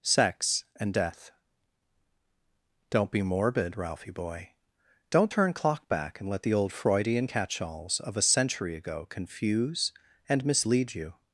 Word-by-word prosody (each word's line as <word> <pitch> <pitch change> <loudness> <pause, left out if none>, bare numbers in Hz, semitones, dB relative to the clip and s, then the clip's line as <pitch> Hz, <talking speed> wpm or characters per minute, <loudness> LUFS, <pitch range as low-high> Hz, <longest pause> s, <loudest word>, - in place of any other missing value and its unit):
Sex - - +4
and 100 -2 -2
death. 85 - -2 1.6
Don't 100 -1 +1
be 105 - +1
morbid, 95 +1 0
Ralphie 85 -4 -8
boy. 85 +1 -9 0.6
Don't 215 +1 +5
turn 195 -4 +3
clock 150 -2 -1
back 80 +7 -3
and 95 - -8
let 100 -1 -5
the 110 - +1
old 100 -2 +2
Freudian 115 +8 +1
catch 100 -6 -3
alls 85 +1 -3
of - - -9
a - - 0
century 120 -10 +4
ago 80 - -9
confuse 110 - -1 0.3
and 140 -1 +1
mislead 125 -3 +3
you. 80 +1 -9
105 Hz, 145 wpm, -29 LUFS, 90-125 Hz, 1.6 s, Don't